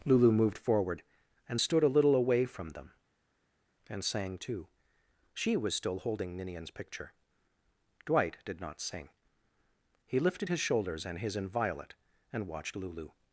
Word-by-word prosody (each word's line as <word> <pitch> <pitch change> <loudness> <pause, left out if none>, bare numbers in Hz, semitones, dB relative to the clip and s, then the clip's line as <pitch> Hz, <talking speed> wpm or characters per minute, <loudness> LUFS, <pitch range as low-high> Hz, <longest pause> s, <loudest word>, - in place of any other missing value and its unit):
Lulu 125 -4 +8
moved 110 -1 +4
forward, 95 -8 +1 0.4
and 115 - 0
stood 160 +5 +4
a 150 - +8
little 145 0 +7
away 125 0 +4
from 90 -9 -10
them, 75 - -14 1.0
and 100 - -7
sang, 95 -2 -2
too. - - -7 0.7
She - - +1
was - - 0
still 95 - -2
holding 100 -5 -4
Ninian's 90 -3 -8
picture. - - -11 0.9
Dwight - - +3
did - - -8
not - - -10
sing. - - -6 1.0
He 130 - +1
lifted 180 +5 0
his 175 -2 0
shoulders 95 - 0
and 85 -2 -7
his 105 -1 -3
inviolate 105 +1 -3 0.4
and 105 -4 -4
watched 80 +4 -7
Lulu. 85 -6 -8
105 Hz, 150 wpm, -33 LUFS, 90-125 Hz, 1.0 s, Lulu